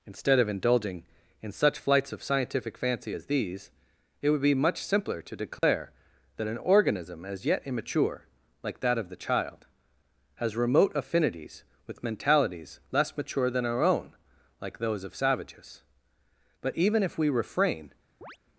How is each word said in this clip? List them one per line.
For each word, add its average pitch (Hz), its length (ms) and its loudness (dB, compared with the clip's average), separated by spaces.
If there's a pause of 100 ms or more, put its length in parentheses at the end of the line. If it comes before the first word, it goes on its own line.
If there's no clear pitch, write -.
Instead 131 340 2
of 107 100 4
indulging 101 560 2 (360)
in 110 100 -8
such 143 280 2
flights 139 340 2
of 101 100 -10
scientific 131 540 -2
fancy 123 360 -2
as 85 140 -6
these, 98 440 -2 (520)
it 147 80 2
would 147 120 2
be 143 120 4
much 147 300 0
simpler 104 380 -2
to - 140 -10
declare 101 560 -2 (440)
that 107 120 -4
an 113 100 -4
organism 95 680 2
as 98 200 -8
yet 165 200 0
immature, 120 600 0 (380)
like 113 160 -6
that 123 180 2
of 92 120 -4
the 90 60 -10
child, 107 500 -2 (680)
has 113 200 -2
remote 131 400 4
affinities 113 680 -2 (220)
with - 180 -10
mentalities 113 760 0 (120)
less 147 240 0
mature 131 340 -2
than 120 160 -2
our 120 160 -2
own, 131 340 0 (460)
like 98 180 -10
those 110 240 -2
of 92 120 -10
savages. - 680 -4 (760)
But 135 140 -2
even 208 280 2
if - 140 -4
we 156 120 2
refrain 120 640 -2 (640)